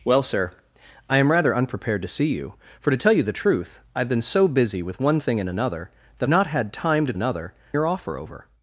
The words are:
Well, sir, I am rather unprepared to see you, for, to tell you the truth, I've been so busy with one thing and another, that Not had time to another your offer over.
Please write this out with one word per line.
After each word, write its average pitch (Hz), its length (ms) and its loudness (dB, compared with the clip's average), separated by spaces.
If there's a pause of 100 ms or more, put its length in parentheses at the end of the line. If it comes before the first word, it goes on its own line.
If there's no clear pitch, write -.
Well, 131 200 2
sir, 95 280 -2 (560)
I 135 100 2
am 139 140 6
rather 156 240 2
unprepared 117 460 -2
to 92 60 -6
see 147 260 -2
you, 69 220 -8 (240)
for, - 100 -2
to 135 80 2
tell 208 160 4
you 165 100 4
the 101 100 -2
truth, 120 480 -2 (140)
I've 127 140 -2
been 117 140 0
so 196 240 4
busy 120 340 2
with 90 180 -8
one 147 200 2
thing 120 240 0
and 92 80 -4
another, 90 420 -4 (280)
that 127 100 0
Not 175 200 2
had 120 240 -4
time 156 340 0
to 123 60 -4
another 92 420 -4 (160)
your 151 160 0
offer 170 300 -6
over. - 320 -14 (140)